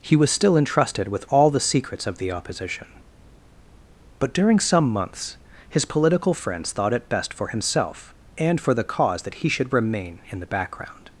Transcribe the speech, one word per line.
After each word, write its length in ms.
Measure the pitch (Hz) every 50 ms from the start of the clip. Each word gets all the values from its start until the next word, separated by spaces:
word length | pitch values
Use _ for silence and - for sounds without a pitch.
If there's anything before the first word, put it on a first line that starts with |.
| -
He 120 | - 156
was 160 | 151 151 139
still 260 | - - 202 202 175
entrusted 500 | 151 143 - - 151 131 - - - 98
with 200 | 101 101 98 - -
all 220 | 139 139 147 156
the 80 | 143 131
secrets 480 | - - - 139 - - 101 - -
of 100 | 113 90
the 140 | - 95 92
opposition: 560 | 90 87 - - 90 - 92 90 - - - - - - - - - - - - - - _ - - - - - - - - - - - - - -
but 160 | - 139 127 -
during 260 | 180 196 220 226 202
some 300 | - - 180 170 156 123
months 480 | 107 101 92 - - - - - - - - - - - - -
his 160 | - 151 -
political 480 | - - 151 156 165 180 180 - 190 165
friends 380 | - - - 90 87 - -
thought 220 | - - 101 107 120
it 140 | 117 -
best 240 | - 117 95 - -
for 180 | - - 101 -
himself 600 | - 110 - - - 151 104 80 - - - - - - - - -
and 240 | - 160 165 175 147
for 140 | - 143 127
the 100 | 113 107
cause 380 | - - - 147 104 90 85
that 140 | - 98 -
he 140 | - - 160
should 220 | - - 127 127
remain 480 | 139 123 113 110 110 104 92 87 85 - - -
in 100 | - 95
the 80 | 90
background. 600 | - 107 98 92 - - - - - - - - - - -